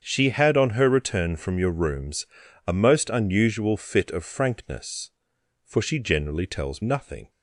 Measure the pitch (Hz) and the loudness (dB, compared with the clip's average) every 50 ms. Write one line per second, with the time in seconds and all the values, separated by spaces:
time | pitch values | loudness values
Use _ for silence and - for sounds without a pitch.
0 | _ - - - 135 135 107 - 147 151 147 139 135 123 104 123 135 131 131 135 | _ -4 0 2 2 2 4 4 4 4 6 4 2 2 4 4 4 4 4 2
1 | - - - 95 85 85 82 78 - 95 92 90 92 92 85 82 85 78 69 69 | 0 0 -2 0 0 0 -2 -4 -4 -4 -2 0 0 0 0 0 0 -2 -2 -4
2 | 69 71 73 - - _ _ - - - _ _ _ - 87 95 104 123 151 151 | -8 -8 -10 -10 -12 _ _ -20 -20 -20 _ _ _ -2 0 4 6 6 6 4
3 | - - 117 123 107 95 92 101 113 113 104 113 104 107 107 98 - - - 104 | 2 -2 -2 -2 0 2 2 2 2 2 0 0 -2 -2 -2 -2 -4 0 0 0
4 | 87 - - 87 - - - - 135 127 117 - - - 69 - - - - - | 0 0 -6 -8 -8 -8 -4 -2 -2 -2 -2 -6 -10 -12 -12 -10 -10 -12 -12 -12
5 | - - _ _ _ _ _ _ _ _ _ _ _ _ - - - - 160 147 | -14 -14 _ _ _ _ _ _ _ _ _ _ _ _ -2 -2 -2 -2 -4 -4
6 | 113 - 82 76 73 73 76 80 92 - - - 71 69 67 - 107 117 135 139 | 0 2 0 2 2 -2 -4 -4 -6 -6 -6 -6 -6 -6 -6 -6 -2 -2 -2 -4
7 | - - 71 - - _ _ _ | -4 -12 -14 -14 -16 _ _ _